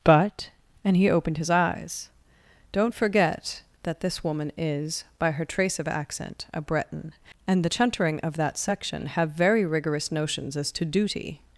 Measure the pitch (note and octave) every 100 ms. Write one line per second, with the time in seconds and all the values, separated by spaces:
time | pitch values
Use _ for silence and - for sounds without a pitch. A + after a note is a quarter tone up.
0 | - D3+ G3+ - - _ _ _ G3+ F3+
1 | F#3+ E3+ E3+ D#3 D#3+ F3 E3+ - E3 -
2 | - _ _ _ _ _ _ G3 A#3 -
3 | G#3+ G3+ E3 - - - _ _ - D#3+
4 | F3+ - E3 D3+ D3+ - D#3+ C#3+ D3+ -
5 | - _ E3 D3 D#3+ - F#3 - D3 D#3
6 | D3 - - - - E3 D3 D#3 - D3+
7 | D#3+ - - - - F#3+ E3 - A#3+ -
8 | E3+ D#3 E3 D3+ D3 - - G3+ - D3+
9 | - E3+ E3 D3+ F3+ A3 F3+ D#3 D#3 D3
10 | - D#3 D3+ - C3+ C#3+ C#3+ - E3 F3
11 | G#3 - - D#3+ _